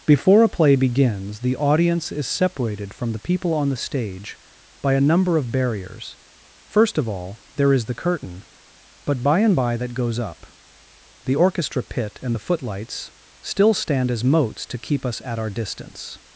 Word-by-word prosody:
Before 185 - +7
a 225 - +6
play 150 -5 +5
begins 120 -6 0
the 125 +1 0
audience 160 +4 +2
is 145 -2 -4
separated 115 - -2
from 115 +2 -5
the 110 - -6
people 180 - -1
on 145 -3 +1
the 135 - -1
stage 105 -6 -6 0.4
by 135 -1 +2
a 135 - +2
number 170 +4 +4
of 130 -7 -2
barriers. 115 -8 -4 0.5
First 220 -1 +3
of 145 -6 0
all, 95 0 -7
there 140 -1 +4
is 130 -4 +2
the 125 - -4
curtain, 120 - -4 0.6
but 140 -4 -1
by 145 +9 +3
and 215 -4 +5
by 120 -6 +1
that 120 0 -5
goes 120 -2 -2
up. 100 -9 -7 0.8
The 130 - +1
orchestra 170 -6 +1
pit 110 -4 -6
and 120 -2 -1
the 115 -1 -5
footlights 115 - -4 0.3
still 210 +3 +3
stand 130 -9 0
as 120 -2 -3
moats 135 -3 +1
to 125 - -6
keep 140 +4 -3
us 125 -3 -3
at 115 -3 -5
our 110 -1 -3
distance. 110 -1 -8
130 Hz, 180 wpm, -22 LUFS, 115-155 Hz, 0.8 s, Before